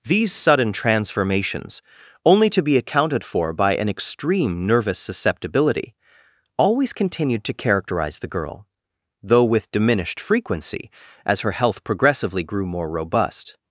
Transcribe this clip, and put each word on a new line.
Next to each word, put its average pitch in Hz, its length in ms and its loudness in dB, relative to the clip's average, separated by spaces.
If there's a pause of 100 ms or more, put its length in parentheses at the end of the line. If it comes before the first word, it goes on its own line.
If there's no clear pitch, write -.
These 196 300 0
sudden 131 400 2
transformations, 101 1080 -2 (420)
only 214 260 6
to 185 120 0
be 143 120 2
accounted 143 480 0
for 82 300 -2
by 98 220 2
an 107 120 -2
extreme 104 800 -2
nervous 107 320 2
susceptibility, - 960 -2 (640)
always 240 340 2
continued 147 520 -2
to 127 100 -6
characterize 90 640 -2
the - 80 -10
girl, 80 380 -8 (560)
though 120 240 6
with 110 260 0
diminished 107 480 0
frequency - 720 -4 (340)
as 104 180 0
her 107 100 0
health 117 320 0
progressively 101 580 0
grew 98 240 -4
more 87 240 -4
robust. 82 680 -2 (120)